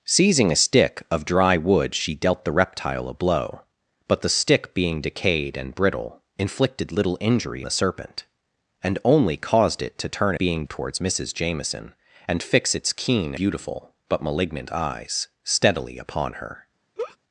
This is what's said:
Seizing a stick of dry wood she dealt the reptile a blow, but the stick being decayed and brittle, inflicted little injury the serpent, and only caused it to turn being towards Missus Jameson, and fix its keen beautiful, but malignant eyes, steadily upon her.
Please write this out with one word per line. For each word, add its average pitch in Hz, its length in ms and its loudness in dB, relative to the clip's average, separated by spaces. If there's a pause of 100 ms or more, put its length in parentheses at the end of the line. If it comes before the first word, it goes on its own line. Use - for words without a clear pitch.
Seizing 151 460 4
a 73 40 2
stick - 560 4
of 78 140 -2
dry 92 320 4
wood 80 360 2
she - 220 -4
dealt 90 280 0
the 85 80 -2
reptile 67 560 0
a 64 60 -10
blow, 82 480 -2 (460)
but - 140 2
the 87 80 -2
stick - 440 2
being 85 280 0
decayed 73 540 -2
and 67 200 -8
brittle, 67 460 -2 (160)
inflicted 101 540 -2
little 90 300 0
injury 95 420 0
the 64 60 -8
serpent, - 540 -2 (580)
and 95 220 -2
only 117 340 4
caused 107 440 2
it - 160 -8
to - 100 -8
turn 98 300 0
being 82 300 0
towards - 340 -8
Missus 87 320 -4
Jameson, 71 600 -6 (320)
and 87 160 0
fix - 320 0
its - 180 -4
keen 90 420 -2
beautiful, - 580 -4 (160)
but 87 140 -2
malignant 76 500 -4
eyes, 69 560 -6 (160)
steadily 65 540 0
upon 69 360 -6
her. - 320 -14 (640)